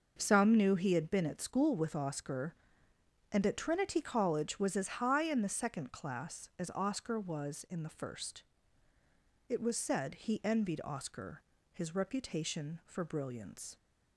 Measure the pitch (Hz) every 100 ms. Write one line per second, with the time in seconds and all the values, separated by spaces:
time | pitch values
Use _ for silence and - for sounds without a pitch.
0 | _ - - 202 208 226 196 196 196 170
1 | 156 202 156 - - 247 311 202 160 156
2 | 139 - - 131 151 - _ _ _ _
3 | _ _ _ 208 202 - - 339 381 339
4 | - 240 190 151 160 - 196 202 170 -
5 | 240 277 320 277 196 - 233 - 135 -
6 | 151 123 151 - - - 175 - 196 202
7 | - 226 185 151 143 151 - 175 156 -
8 | 127 - - - _ _ _ _ _ _
9 | _ _ _ _ _ 240 233 - - 226
10 | 135 - - 214 208 226 196 156 - 139
11 | - - 95 165 _ _ _ - 165 180
12 | 190 262 - 160 165 170 147 165 _ -
13 | 165 156 135 120 92 - - - _ _
14 | _